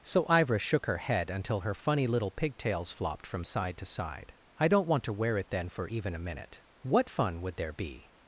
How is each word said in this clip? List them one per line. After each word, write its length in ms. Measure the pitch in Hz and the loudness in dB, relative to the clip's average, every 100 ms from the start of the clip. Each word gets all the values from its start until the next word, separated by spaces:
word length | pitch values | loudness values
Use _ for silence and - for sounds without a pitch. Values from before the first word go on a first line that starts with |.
So 220 | - 185 | 2 0
Ivra 340 | - 165 143 107 | 6 4 6 2
shook 260 | - 147 - | 4 2 2
her 100 | 85 | -2
head 320 | - 104 85 | 0 0 0
until 320 | 95 - 107 | -4 -2 -2
her 120 | 90 | -2
funny 340 | 98 - 147 123 | -2 0 2 2
little 240 | 117 101 | 2 0
pigtails 600 | - 156 - 117 92 92 | -2 -4 -2 -2 0 -2
flopped 360 | - 85 73 - | -2 -4 -4 -6
from 180 | 92 | -6
side 320 | 85 - 92 90 | -2 -2 -2 -4
to 60 | |
side. 500 | 95 - 82 69 - - - - | -6 -4 -6 -8 -14 -20 -20 0
"I 100 | 160 | 4
don't 200 | 202 165 | 4 4
want 160 | 147 | 2
to 80 | - | 2
wear 260 | 101 113 107 | 0 2 2
it 120 | - | 0
then 180 | 95 90 | -4 -4
for 200 | - 90 | -4 -4
even 260 | 113 95 | -2 -2
a 40 | 82 | -4
minute. 440 | 87 82 - - - - | -6 -8 -12 -18 -20 -10
What 280 | 127 208 254 | 2 2 2
fun 320 | - 107 85 | 0 0 0
would 160 | 90 - | -4 -4
there 160 | 80 | -6
be?" 400 | 78 85 64 - - | -4 -8 -8 -18 -20